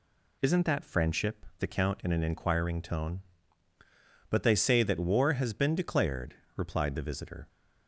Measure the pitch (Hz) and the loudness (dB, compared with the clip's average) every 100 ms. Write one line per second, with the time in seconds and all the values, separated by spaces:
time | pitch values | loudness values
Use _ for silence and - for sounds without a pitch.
0 | _ _ _ _ 135 180 170 143 - - | _ _ _ _ 0 2 2 -2 0 0
1 | 80 - 107 - - - - - 95 101 | 2 0 -4 -6 -18 -6 -4 0 0 0
2 | 90 85 80 82 90 82 85 85 - 82 | 0 0 0 0 0 0 0 -4 -4 -4
3 | 80 92 - _ _ _ _ _ _ _ | -4 -6 -12 _ _ _ _ _ _ _
4 | _ _ _ 110 120 104 - 120 107 - | _ _ _ 2 4 4 4 2 2 0
5 | 87 107 143 131 123 104 143 160 - 151 | 2 2 2 0 -4 0 0 0 0 0
6 | 85 65 62 - _ - 85 82 76 71 | 0 -2 -8 -14 _ -8 -4 0 0 -2
7 | 73 71 - - 71 _ _ _ | -4 -6 -8 -12 -14 _ _ _